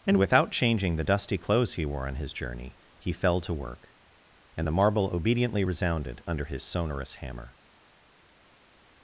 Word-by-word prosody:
And 100 Hz, -, +6 dB
without 95 Hz, -1 st, +5 dB
changing 105 Hz, -8 st, +2 dB
the 80 Hz, -, -2 dB
dusty 100 Hz, +2 st, +1 dB
clothes 105 Hz, +6 st, +2 dB
he 80 Hz, -, -2 dB
wore 70 Hz, -2 st, -4 dB
on 70 Hz, -, -6 dB
his 70 Hz, -1 st, -6 dB
journey, -, -, -8 dB, 0.2 s
he 90 Hz, -, -4 dB
fell 90 Hz, +1 st, +2 dB
to 85 Hz, -, -4 dB
work, 65 Hz, -5 st, -10 dB, 0.7 s
and 80 Hz, 0 st, -2 dB
the 80 Hz, -, -1 dB
marble 100 Hz, +2 st, +3 dB
obediently 115 Hz, +3 st, +1 dB
resounded 85 Hz, -8 st, -2 dB
under 80 Hz, -4 st, -2 dB
his -, -, -5 dB
sonorous 75 Hz, -6 st, -2 dB
hammer. 60 Hz, -1 st, -12 dB
85 Hz, 160 wpm, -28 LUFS, 70-100 Hz, 0.7 s, And